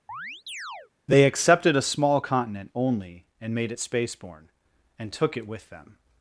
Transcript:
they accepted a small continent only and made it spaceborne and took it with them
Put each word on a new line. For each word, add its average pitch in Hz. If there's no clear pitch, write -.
they 139
accepted 165
a 135
small 143
continent 117
only 101
and 113
made 117
it -
spaceborne 92
and 107
took 156
it 110
with 107
them 85